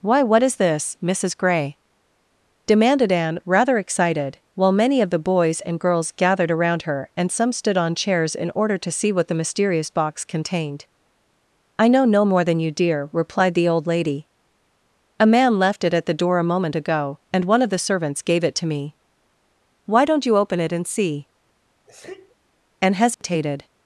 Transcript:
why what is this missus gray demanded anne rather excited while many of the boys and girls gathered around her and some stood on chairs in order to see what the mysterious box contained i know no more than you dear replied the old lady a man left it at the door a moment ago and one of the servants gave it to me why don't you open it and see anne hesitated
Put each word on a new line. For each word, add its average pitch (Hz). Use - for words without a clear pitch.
why 247
what 220
is 262
this 165
missus 185
gray 160
demanded 220
anne 165
rather 233
excited 165
while 190
many 240
of 190
the 175
boys 170
and 170
girls 175
gathered 185
around 170
her 139
and 180
some 240
stood 208
on 165
chairs 165
in -
order 208
to 175
see 214
what 180
the 170
mysterious 165
box 156
contained 156
i 220
know 262
no 208
more 185
than 170
you 160
dear 147
replied 175
the 170
old 165
lady 160
a 220
man 233
left 190
it 170
at 170
the 170
door 175
a 170
moment 170
ago 147
and 185
one 220
of 240
the 185
servants 165
gave 170
it 147
to -
me 147
why 226
don't 302
you 233
open 202
it 165
and 175
see 151
anne 190
hesitated 165